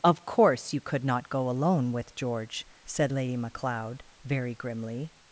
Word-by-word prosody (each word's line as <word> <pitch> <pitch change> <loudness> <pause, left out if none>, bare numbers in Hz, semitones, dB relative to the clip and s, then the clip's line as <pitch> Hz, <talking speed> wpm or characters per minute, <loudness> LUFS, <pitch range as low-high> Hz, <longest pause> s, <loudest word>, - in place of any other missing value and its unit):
"Of 175 -1 +6
course 200 - +5
you 145 - 0
could 140 -2 -2
not 125 -2 +1
go 130 -2 0
alone 130 0 +3
with 120 -1 -5
George," 115 -3 -4 0.2
said 145 -3 +1
Lady 130 -2 -1
Macleod, 120 0 -4 0.2
very 130 -3 -1
grimly. 120 +5 -7
125 Hz, 160 wpm, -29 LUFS, 120-140 Hz, 0.2 s, Of